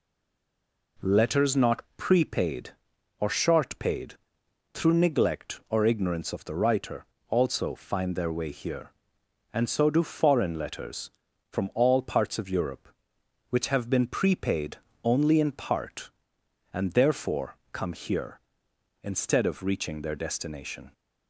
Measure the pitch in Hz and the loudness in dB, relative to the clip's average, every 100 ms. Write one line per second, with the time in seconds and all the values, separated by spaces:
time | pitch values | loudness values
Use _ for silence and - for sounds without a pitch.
0 | _ _ _ _ _ _ _ _ _ - | _ _ _ _ _ _ _ _ _ -6
1 | 95 101 113 139 143 135 123 120 _ - | 2 4 4 2 2 2 2 0 _ -12
2 | - 185 160 - 87 64 - _ _ _ | 4 4 4 0 -2 -4 -12 _ _ _
3 | _ _ 104 - - 165 135 - 92 104 | _ _ -4 0 2 2 2 -4 -4 -4
4 | 127 - _ _ _ _ _ - 160 170 | -8 -16 _ _ _ _ _ 0 2 4
5 | 175 131 98 78 - - _ 110 107 110 | 4 2 2 0 -10 -16 _ 2 2 2
6 | 92 85 82 - - 80 110 107 - 73 | 0 -2 -6 -8 -6 0 0 0 -4 -14
7 | - _ _ 117 127 - 80 65 - 95 | -14 _ _ 0 0 -2 -4 -6 -6 -4
8 | 92 87 85 82 80 73 85 71 - _ | -2 -2 -2 -4 -6 -6 -8 -8 -12 _
9 | _ _ _ _ _ 110 117 - 151 156 | _ _ _ _ _ -4 -2 2 2 2
10 | 165 - 151 135 90 80 73 - 62 - | -2 2 4 4 2 -2 -6 -8 -10 -10
11 | - _ _ _ _ - 98 - 123 131 | -14 _ _ _ _ -4 -2 2 2 2
12 | - 117 104 - 95 92 76 65 _ _ | 2 0 0 -4 -2 -2 -2 -6 _ _
13 | _ _ _ _ _ 123 - 135 117 127 | _ _ _ _ _ -2 0 -2 2 2
14 | 123 - 196 185 - 82 76 - _ _ | 2 2 2 2 0 -2 -2 -10 _ _
15 | 117 127 151 160 151 135 - 82 58 - | 0 2 4 4 2 -4 -2 -2 -2 -12
16 | - _ _ _ _ _ _ 92 95 120 | -18 _ _ _ _ _ _ -4 2 4
17 | 143 - - 73 67 - _ - 90 87 | 4 2 -2 -4 -4 -12 _ -6 -6 -6
18 | - 90 58 - _ _ _ _ _ _ | -2 -2 -4 -14 _ _ _ _ _ _
19 | - 95 - 135 98 78 95 98 - 76 | -8 -6 0 0 0 -2 -4 -2 -4 -6
20 | 76 76 78 - 80 73 65 - 69 _ | -6 -6 -6 -6 -8 -10 -12 -14 -18 _
21 | _ _ | _ _